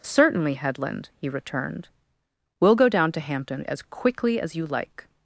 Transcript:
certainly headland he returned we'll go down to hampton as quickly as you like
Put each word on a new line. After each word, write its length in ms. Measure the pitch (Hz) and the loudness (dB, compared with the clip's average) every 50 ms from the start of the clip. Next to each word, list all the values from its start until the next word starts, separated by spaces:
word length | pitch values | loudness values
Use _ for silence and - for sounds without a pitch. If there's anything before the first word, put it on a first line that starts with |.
certainly 540 | - - - 277 294 - - 180 156 147 139 | -12 2 4 6 6 6 4 2 0 0 -2
headland 540 | 135 143 135 135 - 135 - 50 50 - - _ | -2 -4 -4 -2 -2 -6 -6 -6 -8 -10 -14 _
he 140 | _ - 139 | _ -8 -6
returned 600 | 135 135 _ - - 131 135 156 160 170 170 _ _ _ _ _ _ _ _ _ _ _ _ _ _ _ | -6 -6 _ -6 -6 -4 -4 -4 -8 -10 -12 _ _ _ _ _ _ _ _ _ _ _ _ _ _ _
we'll 160 | 180 196 233 | 6 6 6
go 140 | 220 262 240 | 6 6 4
down 220 | 208 185 160 160 160 | 4 4 2 2 0
to 60 | 160 | -4
hampton 440 | 147 147 143 135 135 - 135 135 - | -6 -4 -6 -6 -4 -6 -8 -8 -6
as 160 | - 139 - | -6 -8 -8
quickly 580 | - _ - - - 247 247 - - 233 233 226 | -10 _ -16 0 0 0 0 2 -2 -2 0 -2
as 160 | - 165 - | -4 -6 -6
you 100 | 165 165 | -6 -6
like 420 | 151 143 120 - _ _ - - _ _ _ _ | -4 -4 -4 -4 _ _ -20 -20 _ _ _ _